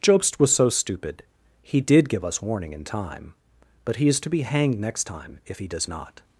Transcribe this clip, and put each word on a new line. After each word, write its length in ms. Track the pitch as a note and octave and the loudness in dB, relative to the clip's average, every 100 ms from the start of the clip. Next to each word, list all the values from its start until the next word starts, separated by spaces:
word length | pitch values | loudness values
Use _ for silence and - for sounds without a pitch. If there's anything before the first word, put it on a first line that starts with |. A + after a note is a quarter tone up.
Jobst 380 | - G3 - - | 6 4 4 2
was 140 | C#3 | 2
so 160 | - B2+ | 4 2
stupid. 540 | - - F#2+ D#2 - _ _ _ _ | 2 -4 -6 -8 -12 _ _ _ _
He 180 | - C#3+ | -2 -2
did 300 | C3 D3 C#3+ | 6 6 6
give 160 | G2 | -2
us 160 | F2 - | -4 -6
warning 320 | G#2 A2 E2 | -6 -6 -8
in 100 | D2+ | -12
time; 520 | D2+ G#2+ F2+ C#2+ D#2 _ _ _ _ _ | -8 -6 -6 -10 -16 _ _ _ _ _
but 120 | - A#2 | -6 2
he 100 | D3 | 2
is 120 | C#3 | 2
to 80 | D#3 | -2
be 120 | E3 | -4
hanged 380 | A#2+ D3 C#3+ A2 | 0 0 2 0
next 260 | G#2+ - | -4 -4
time 360 | - E2 - - - | -8 -8 -14 -20 -14
if 140 | - | -10
he 80 | F#2+ | -8
does 240 | E2 - | -6 -6
not." 320 | D#2+ - - _ | -8 -12 -18 _